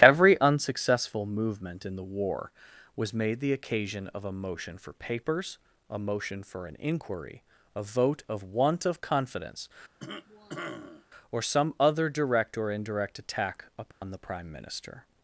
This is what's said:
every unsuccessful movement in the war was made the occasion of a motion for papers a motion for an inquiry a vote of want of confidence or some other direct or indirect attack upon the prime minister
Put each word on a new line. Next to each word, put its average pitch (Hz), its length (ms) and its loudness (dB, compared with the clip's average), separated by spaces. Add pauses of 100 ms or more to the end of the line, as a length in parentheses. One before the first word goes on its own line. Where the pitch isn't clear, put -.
every 160 400 10
unsuccessful 127 840 2
movement 101 580 -4
in 95 100 -6
the 95 80 -8
war 95 460 -4 (460)
was 113 180 -4
made 110 260 0
the 139 140 0
occasion 101 640 -4
of 101 100 -8
a 98 60 -4
motion 95 480 -6
for - 140 -16
papers - 680 -6 (320)
a 104 80 -4
motion 101 420 -4
for 92 240 -10
an 80 160 -14
inquiry 104 640 -6 (340)
a 104 60 -4
vote 123 440 2
of 107 160 -6
want 127 440 2
of 175 160 -2
confidence 110 680 -4 (1600)
or 117 100 -2
some 147 380 2
other 156 320 4
direct 127 480 2
or 107 120 0
indirect 104 460 -2
attack - 480 -6 (140)
upon 98 320 -12
the 95 80 -10
prime 87 320 -10
minister - 540 -12 (180)